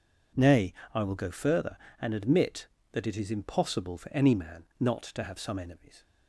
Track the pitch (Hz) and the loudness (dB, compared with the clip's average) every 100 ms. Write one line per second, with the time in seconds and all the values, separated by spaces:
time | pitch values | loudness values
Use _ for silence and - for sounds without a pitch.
0 | _ _ _ - 135 135 92 - - 113 | _ _ _ 4 6 6 4 -6 -6 -2
1 | 101 98 95 - 143 170 165 - - - | -2 -2 -6 -2 0 0 -2 -10 -20 -8
2 | 120 107 101 175 135 - - _ _ 123 | -6 -2 2 2 2 -4 -18 _ _ -6
3 | 113 104 101 110 - - 170 - 90 87 | -4 -6 -4 -6 -2 -2 0 -4 -6 -10
4 | - 143 139 107 82 82 - _ 123 117 | -6 4 6 4 -2 -14 -20 _ 0 0
5 | - - 107 95 - 98 87 82 - - | -6 -10 -8 -8 -8 -6 -8 -16 -20 -20
6 | _ _ | _ _